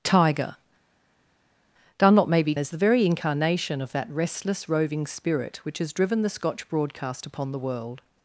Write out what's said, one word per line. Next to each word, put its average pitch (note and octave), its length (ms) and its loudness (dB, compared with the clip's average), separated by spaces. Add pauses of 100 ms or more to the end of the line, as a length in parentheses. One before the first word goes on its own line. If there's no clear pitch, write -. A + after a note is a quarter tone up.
Tiger" D3+ 520 2 (1400)
Dunlop G3 300 8
may E3 140 4
be D3+ 140 0
as D3 140 -4
the E3 100 -8
very A3 260 4
incarnation D#3+ 760 0
of C3 100 -10
that - 180 -4
restless E3+ 600 -6
roving D3+ 360 0
spirit C#3+ 580 -4
which D3+ 140 -8
has D#3+ 140 -4
driven G3+ 300 0
the G#3 80 0
Scotch - 380 -6
broadcast C#3+ 580 -4
upon C#3 260 -6
the C#3 60 -6
world. B2 440 -8 (220)